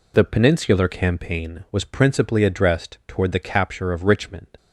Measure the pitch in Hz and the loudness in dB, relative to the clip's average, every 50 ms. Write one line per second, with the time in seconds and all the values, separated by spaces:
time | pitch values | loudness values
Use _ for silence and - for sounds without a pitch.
0 | _ _ - 110 95 - - 110 113 135 170 165 - - 107 92 92 87 - - | _ _ 2 2 2 4 2 2 4 4 2 2 0 0 2 2 0 -2 -2 -2
1 | 92 90 87 87 - - 85 85 82 82 85 - - _ - 98 - - - - | -2 -2 -2 -4 -6 -8 -6 -6 -6 -10 -12 -16 -16 _ -6 -6 -6 -6 0 2
2 | 135 139 135 - 123 - 113 107 104 98 90 - 98 90 85 80 - - - _ | 2 2 2 0 -2 0 2 2 2 2 2 2 2 2 2 0 -6 -16 -20 _
3 | _ - - - 95 90 85 90 - - - 98 95 - - - 95 90 87 85 | _ -10 -4 -2 -2 -2 -2 -4 -6 -2 0 0 0 0 -6 -8 -6 -6 -6 -2
4 | 90 101 107 - - - 98 87 90 _ - _ _ _ | 2 2 2 2 0 -14 -14 -18 -18 _ -20 _ _ _